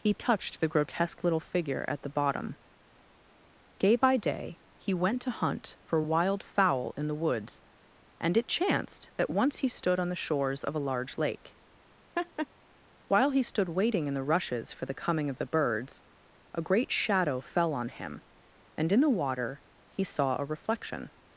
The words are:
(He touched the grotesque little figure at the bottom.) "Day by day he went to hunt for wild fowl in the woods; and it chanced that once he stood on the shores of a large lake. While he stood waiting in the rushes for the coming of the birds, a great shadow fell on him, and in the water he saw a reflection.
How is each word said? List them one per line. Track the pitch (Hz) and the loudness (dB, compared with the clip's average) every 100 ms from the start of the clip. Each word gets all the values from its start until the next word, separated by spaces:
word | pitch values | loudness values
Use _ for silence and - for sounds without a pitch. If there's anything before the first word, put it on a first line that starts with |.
(He | 214 | 2
touched | 202 - 214 - - | 0 2 0 0 -2
the | 156 | 2
grotesque | 156 147 - 175 - | 2 0 0 -2 0
little | 175 165 | 0 0
figure | - 180 151 131 - | 0 -2 0 -4 -4
at | 143 | -4
the | 143 | -2
bottom.) | 147 143 - - - - - _ - - - - - - - - - | 0 0 0 -6 -8 -16 -20 _ -20 -20 -20 -20 -20 -20 -20 -20 0
"Day | 190 | 4
by | 233 262 262 | 6 4 2
day | 156 143 147 - - | 0 -4 -8 -12 -20
he | - - | -8 -4
went | 180 185 247 | 0 0 0
to | - - | -4 -2
hunt | 156 160 - - | -2 -2 -8 -16
for | - 160 | -2 0
wild | 156 160 185 196 | 2 2 2 0
fowl | - - 190 131 - | -2 2 4 2 -2
in | - 151 | -4 -4
the | 151 | 0
woods; | 160 117 101 - - - - - - - | 0 0 -4 -14 -20 -20 -20 -20 -20 -4
and | 170 175 | 2 2
it | - | 0
chanced | - 381 139 - - - - | 0 2 2 -2 -10 -10 -4
that | - | 0
once | 180 269 - | 2 0 0
he | 254 | -4
stood | - 185 180 | 0 0 0
on | 180 | 0
the | 180 | -4
shores | - 143 135 135 | -2 0 0 -2
of | - | -4
a | 156 139 | -2 -2
large | 127 127 - | -2 -4 -2
lake. | 147 - - - - - - - - - 349 - 311 - - - - - - | -2 -2 -14 -20 -20 -20 -20 -20 -6 -4 -4 -6 -6 -8 -20 -20 -20 -20 0
While | 196 285 | 2 4
he | 269 | 2
stood | 240 - 180 | 0 0 0
waiting | 165 226 208 147 | 2 2 2 0
in | |
the | 139 135 | -2 2
rushes | 170 - 120 - | 0 0 -6 -6
for | - - | -8 -6
the | |
coming | 135 - 160 147 | -4 -2 0 -2
of | 131 | -4
the | 131 | -2
birds, | 160 135 110 135 - - - - - - | 2 2 0 -4 -14 -20 -20 -20 -20 -10
a | - | -8
great | 160 196 262 | 0 0 2
shadow | - - 190 165 127 | -2 2 2 2 -2
fell | - 175 170 | -2 0 2
on | 135 117 | 0 -4
him, | - 85 73 - - - - - - | -6 -10 -10 -16 -20 -20 -20 -12 -2
and | 160 | 2
in | 208 | 4
the | 302 208 | 4 2
water | 139 131 120 135 - - - | 0 -2 -4 -6 -16 -20 -12
he | - | -4
saw | 190 - 139 131 | -4 0 0 0
a | 143 | -4
reflection. | 156 - - - 69 147 - - | -4 -2 -4 -4 -10 -10 -16 -20